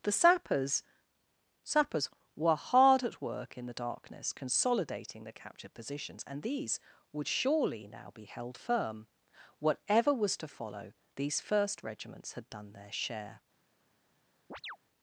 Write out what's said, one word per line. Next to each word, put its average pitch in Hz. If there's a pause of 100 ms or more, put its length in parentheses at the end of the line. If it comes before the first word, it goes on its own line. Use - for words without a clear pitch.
The 208
sappers 175 (800)
sappers - (260)
were 160
hard 262
at -
work 117
in 123
the 123
darkness 117
consolidating 127
the 113
captured -
positions, 117
and 139
these 202 (340)
would 147
surely 226
now 110
be 107
held 123
firm. 113 (540)
Whatever 220
was 214
to 156
follow, 107 (220)
these 143
first 202
regiments 107
had 120
done 104
their 104
share. 107 (1600)